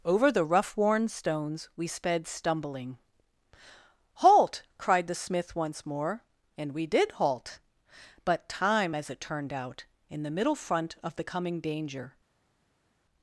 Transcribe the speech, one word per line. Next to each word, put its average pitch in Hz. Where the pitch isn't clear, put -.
Over 214
the 196
rough 175
worn 214
stones 156
we 165
sped 170
stumbling. 143
"Halt!" 349
cried 180
the 170
smith 175
once 156
more, 151
and 147
we 160
did 330
halt; -
but 175
time, 190
as 151
it 127
turned 147
out, 127
in 151
the 151
middle 233
front 165
of 165
the 165
coming 175
danger. 151